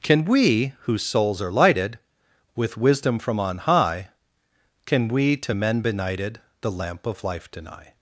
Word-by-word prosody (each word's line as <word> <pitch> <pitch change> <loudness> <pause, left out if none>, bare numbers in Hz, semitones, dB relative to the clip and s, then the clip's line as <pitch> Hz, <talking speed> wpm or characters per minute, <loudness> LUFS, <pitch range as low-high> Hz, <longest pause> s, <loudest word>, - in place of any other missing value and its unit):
Can 155 0 +4
we, 135 - +3
whose 110 -5 -2
souls 105 -2 0
are 90 -3 -4
lighted 100 +5 +4 0.6
With 115 -2 -3
wisdom 130 0 +2
from 110 -2 -3
on 95 -2 -3
high, 90 +3 +2 0.8
Can 130 -6 +1
we 140 +4 +2
to 125 -4 -4
men 110 +3 -1
benighted 100 -1 -4 0.2
The 110 - -3
lamp 85 0 -8
of 110 -3 -6
life 85 -3 -7
deny 80 -1 -16
110 Hz, 155 wpm, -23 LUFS, 95-125 Hz, 0.8 s, Can